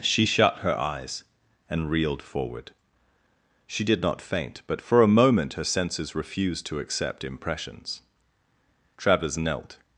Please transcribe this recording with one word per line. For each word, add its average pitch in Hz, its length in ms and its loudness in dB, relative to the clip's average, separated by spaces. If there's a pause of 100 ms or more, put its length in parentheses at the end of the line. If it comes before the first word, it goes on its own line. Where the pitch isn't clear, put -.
She - 240 2
shut - 360 2
her 80 200 0
eyes 69 460 -6 (440)
and 80 220 -2
reeled 78 320 0
forward. 60 480 -8 (960)
She - 160 -6
did 104 180 2
not 85 200 -2
faint, 73 440 -6
but - 160 -6
for 120 200 4
a 110 60 8
moment 104 480 6
her 80 100 -4
senses 87 500 -4
refused 82 520 -4
to 76 120 -6
accept - 460 -6
impressions. 67 760 -10 (960)
Travers 82 400 2
knelt 80 420 -4 (180)